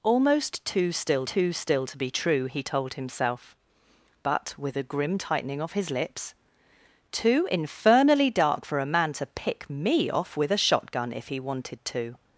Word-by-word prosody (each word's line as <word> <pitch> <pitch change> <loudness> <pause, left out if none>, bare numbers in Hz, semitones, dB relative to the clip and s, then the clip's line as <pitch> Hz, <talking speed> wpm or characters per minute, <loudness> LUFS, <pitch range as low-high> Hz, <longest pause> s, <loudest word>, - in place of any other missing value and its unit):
"Almost 285 +6 +3
too 180 -3 +1
still 135 -5 0
too 180 +3 +1
still 135 -5 0
to 145 - -11
be 130 -1 -3
true," 145 -3 +1
he 135 +1 -5
told 135 -1 -3
himself. 125 -3 -4 0.7
"But," - - -2
with 140 -1 -6
a 140 - -1
grim 145 +8 -2
tightening 150 -6 -3
of 165 +1 -5
his 200 -4 -2
lips, 130 -3 -4 0.8
"too 265 +11 +3
infernally 260 - +5
dark 150 - +2
for 145 - -2
a 135 - 0
man 160 +1 +2
to 140 0 -6
pick - - -6
me 180 - +1
off 175 - -3
with 150 +2 0
a 200 - +3
shotgun 120 - +2
if - - -10
he 135 -2 -4
wanted 130 -3 -8
to!" 120 0 -5
145 Hz, 175 wpm, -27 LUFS, 130-195 Hz, 0.8 s, infernally